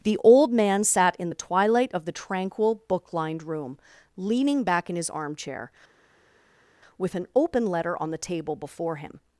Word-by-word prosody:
The 210 -1 +1
old 250 +5 +9
man 205 -3 +3
sat 185 -4 +5
in 175 -2 -5
the 165 - -7
twilight 220 +8 +2
of 180 -3 -5
the 170 - -7
tranquil 195 +4 -2
book 185 -2 -4
lined 160 -1 -4
room, 150 -4 -8 0.4
leaning 255 +8 0
back 175 -3 0
in 180 - -5
his 170 -1 -3
armchair, 150 -1 -9 1.3
with 185 0 -4
an 180 0 -5
open 255 -5 +2
letter 175 -2 -3
on 160 - -4
the 160 - -6
table 160 -3 -6
before 165 +3 -7
him. 150 +1 -16
180 Hz, 170 wpm, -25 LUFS, 165-215 Hz, 1.3 s, old